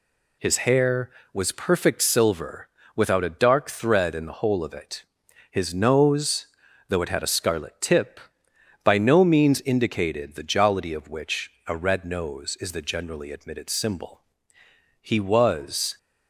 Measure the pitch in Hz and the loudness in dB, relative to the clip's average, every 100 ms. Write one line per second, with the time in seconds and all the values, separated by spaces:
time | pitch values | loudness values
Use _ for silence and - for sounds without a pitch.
0 | _ _ _ _ 95 - 120 131 127 127 | _ _ _ _ -2 0 2 2 2 -2
1 | 123 - _ 98 92 - - 180 170 - | -6 -14 _ -4 -4 -4 0 2 2 0
2 | - 123 110 85 69 - - _ _ - | 0 4 2 2 -8 -12 -20 _ _ -2
3 | 104 95 87 80 120 139 - - 117 104 | 0 2 -2 2 2 2 -2 -6 0 2
4 | 87 80 80 - 110 98 78 73 - - | 2 -4 -10 -6 -2 -2 -4 -10 -14 -18
5 | _ _ _ _ _ - 87 90 113 139 | _ _ _ _ _ -4 -4 0 2 4
6 | 147 143 147 - - _ _ _ _ 92 | 4 2 -4 -6 -8 _ _ _ _ -2
7 | 87 92 - - 107 82 73 _ - 175 | -2 -4 -4 -2 -2 -2 -8 _ 2 2
8 | 107 - - _ _ _ _ _ - 101 | 0 -14 -20 _ _ _ _ _ 2 4
9 | 107 165 185 156 147 131 135 127 117 - | 6 6 6 6 4 2 0 0 0 0
10 | 85 73 71 76 78 98 107 98 85 78 | -4 -4 -12 -14 -4 2 2 2 -4 -10
11 | 73 78 73 - - _ - 82 92 95 | -10 -12 -8 -8 -8 _ -8 -2 0 -2
12 | 87 87 80 69 71 - 92 85 73 85 | -2 -6 -6 -8 -12 -10 -8 -8 -8 -8
13 | 85 78 73 71 - 76 - - 110 92 | -8 -10 -12 -12 -12 -14 -8 -4 -4 -4
14 | - - _ _ _ _ _ _ _ _ | -10 -18 _ _ _ _ _ _ _ _
15 | - 113 95 113 120 78 69 - - - | -4 -2 2 2 4 0 -6 -6 -6 -8
16 | _ _ | _ _